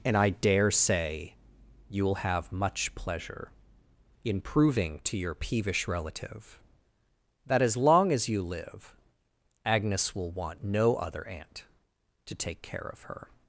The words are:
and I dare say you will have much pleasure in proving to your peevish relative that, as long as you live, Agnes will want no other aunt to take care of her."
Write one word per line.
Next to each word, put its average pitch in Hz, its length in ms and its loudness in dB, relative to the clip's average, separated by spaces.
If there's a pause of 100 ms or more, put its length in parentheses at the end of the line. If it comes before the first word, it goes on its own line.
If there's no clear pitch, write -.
and 113 140 2
I 101 120 6
dare 101 420 4
say 82 640 0 (540)
you 98 140 -2
will 98 120 2
have 90 360 -2
much - 440 -4
pleasure - 560 -8 (720)
in 98 180 -2
proving 117 640 2
to - 120 -4
your 90 180 -4
peevish 101 540 -2
relative - 720 -8 (880)
that, 131 160 2
as 117 140 2
long 165 360 6
as 127 160 0
you 104 140 -2
live, 87 540 -10 (680)
Agnes 107 500 0
will 87 160 -4
want 87 320 -8
no 107 340 2
other 82 300 -8
aunt - 380 -14 (600)
to - 80 -10
take - 280 -6
care - 300 -8
of - 100 -20
her." - 280 -14 (180)